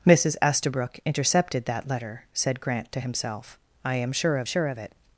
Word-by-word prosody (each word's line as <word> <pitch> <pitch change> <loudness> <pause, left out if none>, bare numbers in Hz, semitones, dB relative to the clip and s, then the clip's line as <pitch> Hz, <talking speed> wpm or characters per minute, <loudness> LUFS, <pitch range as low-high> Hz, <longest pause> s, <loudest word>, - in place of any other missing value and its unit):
"Missus 160 -3 +8
Estabrook 135 -3 +1
intercepted 150 -2 +2
that 120 +2 -4
letter," 120 -2 -6
said 130 -1 +1
Grant 120 -3 -4
to - - -3
himself. 120 -4 -5 0.2
"I 130 0 -1
am 125 +1 -2
sure 155 0 +2
of 125 -3 -4
sure 160 +5 0
of 135 - -5
it." 105 - -12
130 Hz, 185 wpm, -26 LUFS, 120-145 Hz, 0.2 s, Missus